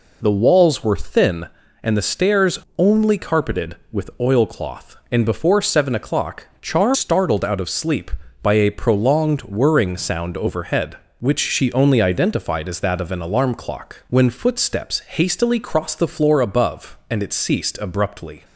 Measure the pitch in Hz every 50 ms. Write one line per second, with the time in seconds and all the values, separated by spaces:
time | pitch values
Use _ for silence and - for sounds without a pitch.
0 | _ _ _ _ 113 107 104 98 107 131 175 185 175 165 139 - - 110 101 -
1 | - - - 233 190 107 85 85 85 - _ _ _ _ _ _ - 113 107 104
2 | - - - - 180 196 208 202 190 180 - - - _ _ - 175 202 214 214
3 | 214 214 214 190 - - 165 160 147 - - - 85 82 - - - _ - 101
4 | - - - - 123 127 135 123 113 - - - 82 69 64 - - - - -
5 | _ _ 123 120 113 117 104 - - 170 196 208 - - - 160 139 139 123 107
6 | - - 170 147 80 85 - - - _ _ _ - - - 165 196 240 269 262
7 | - - 165 185 190 156 110 95 104 98 104 92 92 - - - - 160 151 110
8 | 85 - - - - - - - - 104 107 107 104 104 - - - 120 107 101
9 | 107 127 147 156 156 156 151 135 - - 98 104 127 156 160 143 101 90 90 85
10 | - - 92 82 85 87 85 82 104 98 - 90 85 - - 123 80 73 - -
11 | _ _ _ _ 117 127 147 - - - - - 135 120 - 127 139 143 135 120
12 | 98 92 90 92 156 214 208 98 - - 82 78 80 90 85 - - 92 90 87
13 | 90 82 92 87 85 82 98 120 135 127 117 - - - 65 - - _ - -
14 | _ - 127 127 127 123 - - - 247 240 - - - - 82 - - - -
15 | - - - - 160 180 - - 240 240 240 233 233 - - 160 156 - - -
16 | 170 147 - - 151 151 151 143 123 104 95 123 117 87 78 - - - - -
17 | _ _ 117 107 101 - - - - - 139 92 - - - - 104 92 87 101
18 | 104 - - - - 78 76 - - _ _